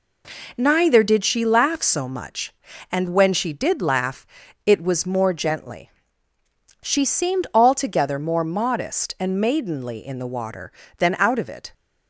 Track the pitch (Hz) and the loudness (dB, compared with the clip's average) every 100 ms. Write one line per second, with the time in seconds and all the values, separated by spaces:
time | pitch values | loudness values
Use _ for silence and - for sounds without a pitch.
0 | _ _ - - - - 262 311 349 240 | _ _ -20 -18 -16 -2 2 4 6 6
1 | 214 214 - 233 226 226 285 330 - - | 6 2 2 -2 2 2 2 0 -2 -2
2 | 131 131 78 - - _ - - - 185 | -4 -8 -10 -10 -12 _ -20 -20 -6 -4
3 | 180 180 190 185 170 143 311 339 170 131 | 0 4 4 4 -4 -2 0 0 0 0
4 | 127 - _ - - _ - 208 175 175 | 0 -8 _ -20 -20 _ 2 4 4 0
5 | 180 190 190 165 156 151 - 92 - _ | 0 2 2 2 -2 -4 -6 -16 -18 _
6 | _ _ _ _ _ _ _ _ - - | _ _ _ _ _ _ _ _ -4 -2
7 | 269 - 349 381 - 220 240 269 240 175 | 0 -2 -2 -2 0 4 4 4 -2 0
8 | 143 143 156 165 165 180 240 233 98 - | 0 -2 -2 -2 -2 -2 -2 -4 -6 -6
9 | - - 190 190 220 311 214 147 123 113 | -8 -4 -2 0 0 0 -4 -6 -6 -8
10 | - 131 127 123 113 98 90 - - _ | -8 -8 -6 -6 -8 -10 -16 -18 -20 _
11 | 175 180 202 247 - - - _ _ _ | 0 2 0 0 -6 -12 -16 _ _ _